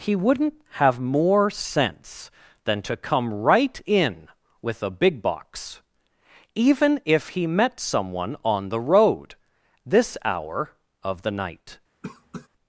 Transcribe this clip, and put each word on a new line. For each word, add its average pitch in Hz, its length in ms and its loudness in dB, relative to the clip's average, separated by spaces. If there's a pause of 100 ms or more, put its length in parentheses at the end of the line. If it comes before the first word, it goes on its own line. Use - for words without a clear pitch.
He 208 140 0
wouldn't 262 400 0 (260)
have 131 180 4
more 170 520 2
sense - 800 -4 (320)
than 104 200 -2
to 117 140 -6
come 120 380 -2
right 180 500 2
in 131 440 0 (300)
with 117 220 -6
a 101 80 -4
big 127 320 0
box - 600 -6 (760)
even 285 500 4
if 156 240 2
he 180 160 -4
met 190 340 0
someone 95 640 -4
on 98 260 0
the 110 100 -2
road 135 560 2 (520)
this 208 360 0
hour 90 500 -4 (300)
of 92 200 -4
the 110 80 0
night.'' 95 480 -8 (920)